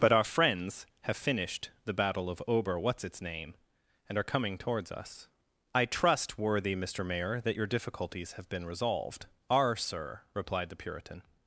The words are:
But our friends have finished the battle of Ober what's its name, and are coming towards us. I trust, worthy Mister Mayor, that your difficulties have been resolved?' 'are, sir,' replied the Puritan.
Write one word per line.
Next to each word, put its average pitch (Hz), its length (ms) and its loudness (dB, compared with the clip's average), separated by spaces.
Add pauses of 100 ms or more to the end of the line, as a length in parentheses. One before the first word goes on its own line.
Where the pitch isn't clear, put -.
But 113 100 8
our 110 120 8
friends 104 640 2 (140)
have - 160 -2
finished - 520 -2 (160)
the 110 80 -4
battle 95 340 2
of 87 200 -4
Ober 101 320 2
what's 117 240 0
its - 180 -10
name, 82 320 -8 (560)
and 101 80 0
are 101 60 2
coming 107 340 0
towards 110 340 -2
us. - 360 -10 (480)
I 127 100 4
trust, - 540 2
worthy 104 340 2
Mister 92 300 -2
Mayor, 90 380 -2
that 107 140 0
your 110 120 0
difficulties 92 680 -4
have - 160 -12
been 90 160 -4
resolved?' 87 600 -4 (240)
'are, 127 240 6
sir,' 78 460 -6 (140)
replied 90 360 -2
the 82 60 -10
Puritan. 85 480 -10 (240)